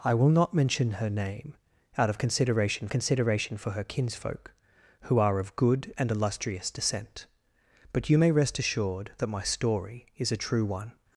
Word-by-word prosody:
I 120 - +3
will 130 +5 +6
not 170 +2 +5
mention 130 - +2
her 110 +2 -3
name, 105 +8 -6 0.4
out 110 - +3
of 105 - -3
consideration 115 -4 +1
consideration 115 -4 0
for 105 - -6
her 105 0 -5
kinsfolk, 115 -4 -6 0.5
who 125 - +1
are 100 -2 +4
of 95 +1 -7
good 130 +2 +2
and 130 -4 0
illustrious 105 -2 -2
descent; - - -3 0.7
but - - -3
you 150 - +8
may 165 +1 +6
rest 145 -4 +2
assured 100 -5 -2
that 125 - -2
my 100 -2 -5
story 115 +2 -2
is 125 -3 -1
a - - +1
true 115 -1 -1
one. 100 +3 -6
115 Hz, 170 wpm, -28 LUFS, 105-130 Hz, 0.7 s, you